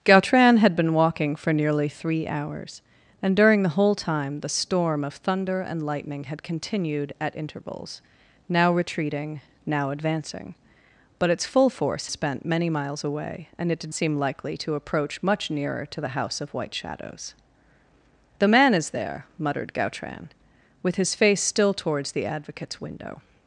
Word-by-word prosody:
Gautran 235 Hz, +5 st, +9 dB
had 210 Hz, -5 st, +6 dB
been 165 Hz, -1 st, +2 dB
walking 160 Hz, -2 st, +2 dB
for 160 Hz, +1 st, -1 dB
nearly 150 Hz, -1 st, +1 dB
three 160 Hz, +2 st, -4 dB
hours, 150 Hz, 0 st, -7 dB, 0.4 s
and 190 Hz, -1 st, +2 dB
during 215 Hz, 0 st, +7 dB
the 185 Hz, -2 st, 0 dB
whole 205 Hz, +1 st, +5 dB
time 150 Hz, -6 st, -3 dB
the 145 Hz, -, -7 dB
storm 160 Hz, -2 st, 0 dB
of 140 Hz, +1 st, -6 dB
thunder 185 Hz, +3 st, -2 dB
and 165 Hz, -4 st, -6 dB
lightning 145 Hz, -1 st, -6 dB
had 155 Hz, +2 st, -10 dB
continued 160 Hz, -4 st, -4 dB
at 150 Hz, -1 st, -4 dB
intervals, 155 Hz, -2 st, -10 dB, 0.5 s
now 175 Hz, 0 st, +4 dB
retreating, 150 Hz, -4 st, -3 dB, 0.2 s
now 145 Hz, -2 st, -1 dB
advancing; 155 Hz, +2 st, -5 dB, 0.6 s
but 180 Hz, -, +2 dB
its 170 Hz, -, +1 dB
full 265 Hz, -1 st, +5 dB
force 255 Hz, -, -3 dB
spent 145 Hz, -5 st, -4 dB
many 165 Hz, +1 st, 0 dB
miles 145 Hz, -1 st, -4 dB
away, 150 Hz, +3 st, -6 dB
and 170 Hz, 0 st, -1 dB
it -, -, -3 dB
did 155 Hz, -1 st, -10 dB
seem 155 Hz, -3 st, -1 dB
likely 140 Hz, 0 st, -4 dB
to 155 Hz, -, -4 dB
approach 145 Hz, 0 st, -3 dB
much 200 Hz, 0 st, 0 dB
nearer 145 Hz, -1 st, -4 dB
to -, -, -10 dB
the -, -, -3 dB
House -, -, -4 dB
of -, -, -10 dB
White -, -, -7 dB
Shadows. -, -, -9 dB, 1.1 s
"The 200 Hz, -, +5 dB
man 250 Hz, +2 st, +8 dB
is 165 Hz, -5 st, 0 dB
there," -, -, -6 dB
muttered -, -, -4 dB
Gautran, -, -, -5 dB, 0.5 s
"with 180 Hz, 0 st, -1 dB
his 190 Hz, -3 st, +1 dB
face 205 Hz, -4 st, +5 dB
still 205 Hz, -2 st, +3 dB
towards 150 Hz, -6 st, -3 dB
the -, -, -3 dB
Advocate's 150 Hz, -1 st, -8 dB
window. -, -, -12 dB
160 Hz, 165 wpm, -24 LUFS, 150-185 Hz, 1.1 s, Gautran